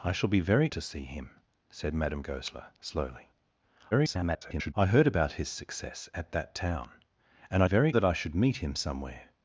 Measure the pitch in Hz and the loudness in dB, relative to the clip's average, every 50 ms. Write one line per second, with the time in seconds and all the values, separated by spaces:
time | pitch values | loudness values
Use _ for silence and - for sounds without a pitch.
0 | - 87 92 - - 104 101 98 82 95 101 131 156 156 - 80 - - - 73 | 0 -2 0 0 0 2 2 2 4 4 4 4 4 2 -2 -6 -8 -8 -10 -10
1 | 69 65 65 69 65 - - _ _ _ _ _ _ _ - - - 78 78 78 | -10 -8 -10 -12 -12 -12 -16 _ _ _ _ _ _ _ -12 -6 -4 -2 0 0
2 | 78 73 73 71 71 71 69 65 - - - - - - _ _ - - - 82 | -2 -2 -2 -6 -6 -8 -8 -8 -8 -10 -12 -12 -18 -18 _ _ -18 -6 -4 -4
3 | 71 64 64 - - _ _ _ _ _ _ _ _ _ _ _ - - 107 131 | -4 -4 -8 -16 -20 _ _ _ _ _ _ _ _ _ _ _ -6 0 2 2
4 | 151 151 - 92 90 85 80 - - - - 76 - 82 - 104 98 92 107 135 | 2 2 0 -2 0 0 -2 -2 -4 -8 -6 -4 -4 -4 2 2 2 6 6 6
5 | 151 147 - 87 78 76 - - 78 - - - - - - - - - - - | 6 6 4 2 2 2 0 -6 -6 -6 -8 -12 -12 -12 -12 -10 -10 -12 -12 -14
6 | - - - 90 82 _ - 85 71 - _ - 90 87 85 69 60 - - _ | -16 -10 -10 -10 -10 _ -4 -6 -6 -6 _ -4 -4 -2 -2 -4 -6 -10 -16 _
7 | _ _ _ _ _ _ _ _ - - 98 95 92 90 95 110 143 156 135 113 | _ _ _ _ _ _ _ _ -12 -2 4 4 4 6 6 4 4 4 4 4
8 | 98 92 80 - - 80 73 87 117 135 - - - 73 69 - - - 67 67 | 4 4 2 2 -4 -4 0 2 2 2 2 0 -4 -4 -4 -4 -6 -6 -6 -6
9 | 67 64 64 - - - _ _ | -8 -10 -12 -14 -20 -20 _ _